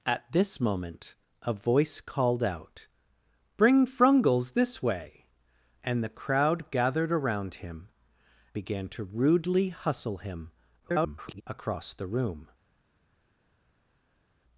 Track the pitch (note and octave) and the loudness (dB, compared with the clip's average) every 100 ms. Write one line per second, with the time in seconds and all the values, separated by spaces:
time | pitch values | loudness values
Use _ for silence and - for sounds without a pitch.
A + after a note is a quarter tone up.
0 | - A#2+ _ D3+ G3+ - A#2+ F#2+ F2 E2 | -2 -4 _ 0 2 0 0 0 -4 -10
1 | - - _ _ - G#2 A#2+ B2+ D#3 - | -18 -20 _ _ -6 -2 2 2 2 -4
2 | - - B2 A#2+ A2 E2+ - - - _ | -6 0 0 2 -2 -2 -12 -20 -20 _
3 | _ _ _ _ _ - A3+ C4+ C4 - | _ _ _ _ _ 2 4 6 2 4
4 | B3+ C#4 D#3+ B2 B2 A#3 B3 - B2 F2+ | 6 6 4 2 0 0 0 0 0 0
5 | D2+ - _ _ _ _ _ _ B2+ A#2+ | -6 -18 _ _ _ _ _ _ -4 -2
6 | A2 - - C3+ D3 E3 - B2+ B2 C#3 | -4 -6 -2 2 2 0 -2 0 0 0
7 | D#3+ E3 C3+ G#2 G2 - F2 D#2+ F#2 _ | 0 0 0 -2 -4 -8 -12 -12 -14 _
8 | _ _ _ _ _ G#2+ F2+ G2+ F#2+ - | _ _ _ _ _ -10 -4 -4 -4 -8
9 | F#2+ G#2+ C#3 E3+ F3 F3+ F#3+ E3+ E3 B2+ | -8 0 2 2 2 0 0 -2 -4 -4
10 | A#2 F#2+ G2+ E2+ D#2+ _ _ _ - D3 | -4 -6 -8 -8 -10 _ _ _ -4 -2
11 | E3 D2 - - - - - F#2 - - | 0 -4 -14 -14 -12 -8 -6 -6 -8 -10
12 | F#2 A#2+ A#2+ D#2+ D2 _ _ _ _ _ | -4 -2 -2 -6 -14 _ _ _ _ _
13 | _ _ _ _ _ _ _ _ _ _ | _ _ _ _ _ _ _ _ _ _
14 | _ _ _ _ _ | _ _ _ _ _